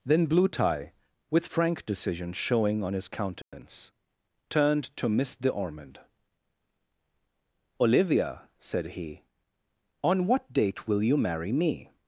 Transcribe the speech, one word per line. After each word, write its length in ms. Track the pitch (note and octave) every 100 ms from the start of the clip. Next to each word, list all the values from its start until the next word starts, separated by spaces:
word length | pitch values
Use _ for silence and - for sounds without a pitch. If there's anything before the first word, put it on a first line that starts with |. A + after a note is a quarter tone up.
Then 220 | B2+ D#3+
Blue 220 | D#3 E3+ F#3
Tie, 460 | - F#2+ D#2 D#2 _ _ _ _
with 160 | E3
frank 420 | - - E3+ F3
decision 460 | - G2 G#2 E2+ F2
showing 540 | F2 - A#2 G#2+ G#2+
on 80 | F#2+
his 160 | F#2+ -
countenance, 840 | - G2 F2 - C#2+ B1 - - _ _ _ _ _ _
turned 460 | D#3 D3 D3+ C3+
to 140 | - A#2+
Miss 260 | A2 C#3
De 140 | - B2+
Ormond. 500 | G2 F2+ D2+ C#2+ - - _ _ _ _ _ _ _ _ _ _ _ _ _ _ _ _ _
"Olivia," 640 | A#2 C3 F#3 B2+ D#2 C#2 - _
said 380 | - F#2 D#2+
he, 300 | - D#2+ D2+ _ _ _ _ _ _ _ _
"on 240 | D3+ F#3
what 280 | F3+ C4 _
date 340 | C#3 G2+ - -
will 160 | G#2
you 140 | A2 D3
marry 340 | G2+ E2 F2
me?" 400 | C3+ E3+ C#2 - _